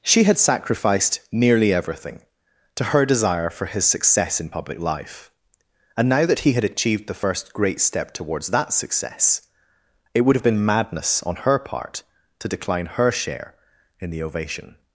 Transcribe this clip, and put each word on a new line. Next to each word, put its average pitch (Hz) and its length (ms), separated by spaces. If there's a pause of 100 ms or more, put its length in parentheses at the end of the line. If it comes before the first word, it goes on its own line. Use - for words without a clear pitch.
She - 200
had 196 160
sacrificed - 800 (120)
nearly 113 420
everything 82 480 (540)
to 131 100
her 143 200
desire 95 460
for - 160
his 95 180
success - 560
in 80 80
public 76 320
life, 78 520 (680)
and 120 120
now 135 160
that 165 160
he 139 120
had 120 100
achieved 107 460
the 95 120
first - 360
great 98 260
step - 320
towards 78 360
that 135 260
success, - 760 (680)
it 120 80
would 131 140
have 117 80
been 107 220
madness 107 560
on 87 140
her 135 220
part - 440 (380)
to - 80
decline 90 380
her 123 240
share - 440 (440)
in 87 120
the 80 120
ovation. 80 540 (180)